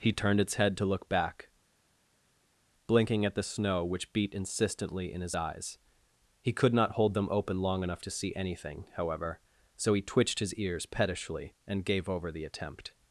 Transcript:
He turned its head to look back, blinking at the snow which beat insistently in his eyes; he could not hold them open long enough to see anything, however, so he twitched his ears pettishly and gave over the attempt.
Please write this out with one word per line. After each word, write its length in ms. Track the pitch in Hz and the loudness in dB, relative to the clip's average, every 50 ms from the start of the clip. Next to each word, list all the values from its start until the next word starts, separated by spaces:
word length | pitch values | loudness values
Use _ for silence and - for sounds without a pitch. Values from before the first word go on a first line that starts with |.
He 100 | - 117 | 2 0
turned 280 | 104 - - 101 101 101 | 0 2 2 4 4 4
its 160 | 98 - - | 2 2 2
head 220 | - 104 101 95 | 2 2 2 2
to 80 | - 104 | 0 0
look 220 | 95 95 92 - _ | 0 0 -2 -2 _
back, 400 | 98 90 82 82 - - - _ _ _ _ _ _ _ _ _ _ _ _ _ _ _ _ _ _ _ _ _ _ _ _ _ _ _ _ | 0 0 0 0 -6 -12 -20 _ _ _ _ _ _ _ _ _ _ _ _ _ _ _ _ _ _ _ _ _ _ _ _ _ _ _ _
blinking 380 | - 113 117 110 - 117 107 104 | 4 6 6 6 6 4 2 2
at 100 | 101 - | 2 2
the 80 | 104 | -2
snow 400 | 101 - - - 104 101 92 90 | -4 -4 -2 -2 0 2 2 2
which 300 | 87 87 90 90 - _ | 0 0 -2 -4 -6 _
beat 220 | _ 110 104 98 - | _ 0 0 0 -2
insistently 760 | 101 95 - - - 113 98 - - 104 92 - 95 90 87 | -6 -6 -4 0 0 0 0 0 -4 -6 -6 -4 -6 -6 -4
in 120 | - 90 | -4 -6
his 120 | 90 87 | -4 -2
eyes; 460 | - 85 80 78 78 - - - - _ _ _ _ _ _ _ _ _ _ _ _ _ | -2 -2 -2 -4 -6 -8 -10 -12 -12 _ _ _ _ _ _ _ _ _ _ _ _ _
he 100 | _ 123 | _ -2
could 220 | 110 - - 123 117 | 2 4 4 6 6
not 200 | 117 110 - - | 6 4 4 4
hold 200 | 120 107 104 98 | 4 4 4 4
them 140 | 104 98 92 | 2 0 2
open 300 | 98 104 101 - 95 92 | 2 0 0 0 -2 0
long 240 | 92 95 95 95 92 | 2 0 0 0 0
enough 180 | 90 87 - | -2 -4 -6
to 100 | - 95 | -6 -8
see 240 | - - - 92 85 | -6 -4 -6 -4 -4
anything, 520 | 90 95 92 87 - - 76 76 - - - - | -4 -4 -4 -4 -6 -8 -10 -10 -10 -14 -12 -6
however, 440 | - 87 82 80 80 82 82 82 - _ _ _ _ _ _ _ | -4 -2 -2 -2 -2 -4 -6 -6 -8 _ _ _ _ _ _ _
so 160 | - - 113 | -2 2 2
he 80 | 104 101 | 2 2
twitched 400 | 98 - - 127 117 - - - | 2 2 2 2 4 4 0 -2
his 140 | 110 92 - | -4 -4 -2
ears 320 | - 101 92 87 80 - | -4 -2 -2 -2 -4 -6
pettishly 680 | _ - - 107 92 90 - - - 85 71 71 - _ _ _ - | _ -2 0 0 0 0 -6 -6 -8 -8 -8 -8 -10 _ _ _ -6
and 160 | 101 98 92 | -4 -4 0
gave 240 | - 101 95 87 98 | 0 0 0 0 -2
over 240 | 92 87 82 85 | -4 -4 -4 -6
the 140 | 78 80 78 | -6 -8 -10
attempt. 460 | 76 - - 82 76 71 - - - _ _ _ _ | -8 -8 -10 -10 -10 -10 -14 -16 -20 _ _ _ _